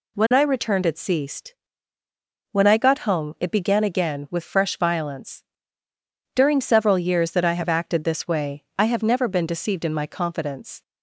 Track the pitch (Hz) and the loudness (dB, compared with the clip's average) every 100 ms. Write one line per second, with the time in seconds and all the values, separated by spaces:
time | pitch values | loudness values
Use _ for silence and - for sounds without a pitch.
0 | _ - 220 254 294 262 - 190 175 156 | _ -2 2 4 4 0 0 2 0 -2
1 | - 170 143 - - _ _ _ _ _ | -2 -2 -2 -10 -16 _ _ _ _ _
2 | _ _ _ _ _ 196 202 220 254 269 | _ _ _ _ _ 2 4 4 4 2
3 | - 175 151 - 175 208 180 202 208 180 | 0 -2 -2 -4 -2 0 2 0 0 0
4 | 170 143 143 175 - 190 196 - 170 170 | -2 -4 -6 -6 -2 0 0 -2 -2 0
5 | 151 135 - - _ _ _ _ _ _ | -4 -8 -12 -20 _ _ _ _ _ _
6 | _ _ _ - 277 294 - 220 214 185 | _ _ _ 2 4 2 4 2 4 2
7 | 175 175 165 180 170 175 165 165 - 165 | 2 0 0 0 0 -2 -2 -2 0 -2
8 | 160 160 - 160 143 143 _ - 220 233 | 0 -4 -2 -2 -2 -6 _ -2 0 0
9 | 220 247 247 180 165 170 - 185 160 156 | 0 0 0 -2 -2 -4 -4 -4 -2 -2
10 | 147 - 175 165 147 135 - - _ _ | -6 -4 -4 -4 -6 -8 -14 -20 _ _